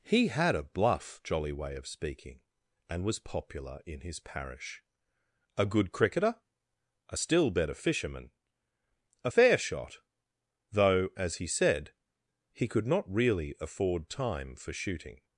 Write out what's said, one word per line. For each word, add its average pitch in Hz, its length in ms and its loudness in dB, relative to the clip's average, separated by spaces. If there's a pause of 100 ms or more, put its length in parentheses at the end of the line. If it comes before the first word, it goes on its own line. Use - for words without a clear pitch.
He 233 260 4
had 151 280 2
a 76 80 -2
bluff 95 600 0
jolly 76 280 -2
way 71 240 -6
of 69 120 -10
speaking, 69 540 -10 (480)
and 87 160 -4
was 110 140 -2
popular 69 680 -10
in 71 160 -10
his 82 180 -10
parish - 640 -12 (760)
a 104 80 4
good 104 260 2
cricketer, 175 440 2 (760)
a - 80 -8
still 156 360 2
better 80 240 0
fisherman, 69 560 -4 (960)
a 123 60 -2
fair 233 320 6
shot, - 400 -6 (720)
though, 95 440 6
as 92 200 -2
he 90 100 -8
said, 82 460 0 (600)
he 120 160 -2
could 110 200 0
not 180 240 2
really 95 480 2
afford 87 500 -2
time 73 460 -6
for - 160 -12
shooting. 76 500 -8 (160)